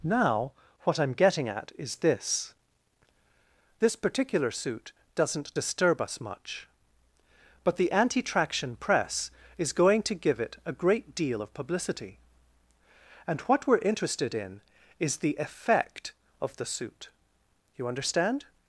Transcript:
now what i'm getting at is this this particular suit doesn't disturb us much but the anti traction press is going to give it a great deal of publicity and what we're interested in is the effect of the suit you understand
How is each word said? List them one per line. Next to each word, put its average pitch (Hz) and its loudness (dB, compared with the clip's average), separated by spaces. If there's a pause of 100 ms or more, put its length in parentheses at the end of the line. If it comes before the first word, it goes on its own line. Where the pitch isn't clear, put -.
now 147 2 (320)
what 165 0
i'm 135 0
getting 170 4
at 104 -8
is - -8
this - 0 (1300)
this 220 4
particular 185 0
suit - -8 (220)
doesn't 151 -2
disturb 160 0
us - -6
much - -12 (960)
but 175 2
the 185 2
anti 240 2
traction 151 -2
press - 0 (260)
is 160 -2
going 202 6
to - -4
give 151 0
it - -4
a 165 -6
great 175 0
deal 123 -2
of 104 -8
publicity 139 -6 (1080)
and 160 -2
what 277 2
we're 240 6
interested - -2
in 98 -8 (380)
is 147 -2
the - 0
effect - -2 (300)
of 131 -6
the 120 -6
suit - -10 (680)
you 123 -6
understand 170 0 (240)